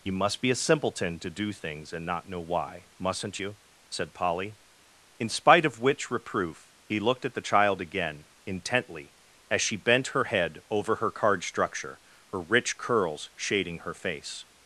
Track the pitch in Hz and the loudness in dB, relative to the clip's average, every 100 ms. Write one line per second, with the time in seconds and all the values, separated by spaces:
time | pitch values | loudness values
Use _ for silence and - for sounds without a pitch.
0 | 98 95 101 - 127 123 - 156 120 - | -2 0 0 0 -2 0 2 4 2 -2
1 | 92 82 98 80 104 98 82 76 76 82 | -4 -4 -8 -4 -6 -4 -8 -10 -10 -8
2 | 85 87 - 90 82 85 71 90 - - | -4 -6 -6 -10 -2 -2 -2 -10 -20 -4
3 | 90 92 107 - 98 101 - - _ - | -4 -2 -6 -6 -8 -10 -20 -20 _ -8
4 | 82 - 90 85 101 107 - - - - | -8 -2 0 0 -6 -10 -20 -20 -20 -20
5 | - - 113 - - 170 156 113 131 131 | -20 -6 -4 4 8 8 6 2 0 0
6 | - 117 - 117 87 - - - - 107 | -2 -4 -2 -2 -2 -4 -20 -20 -4 0
7 | 107 131 135 110 - 104 104 95 85 95 | 2 2 -2 -6 2 6 6 2 -2 -2
8 | 82 73 - - - 92 - 123 - 82 | -2 -4 -16 -14 -8 -8 0 -2 -2 -14
9 | 69 - - - _ 101 - 101 - 123 | -14 -20 -20 -20 _ 0 0 0 4 4
10 | 131 139 120 107 82 76 - 107 101 104 | 4 -2 0 2 0 -4 -4 -2 0 0
11 | 107 - 110 95 - - 90 - 67 67 | 0 2 2 2 -2 -2 -2 -2 -12 -14
12 | - - - 95 82 117 - - - 117 | -20 -20 -8 -8 2 2 2 -6 0 0
13 | 87 76 - - - 104 85 82 87 80 | 0 -4 -12 -10 -2 -2 -2 -6 -10 -8
14 | 98 73 - - - - | -8 -6 -10 -14 -16 -20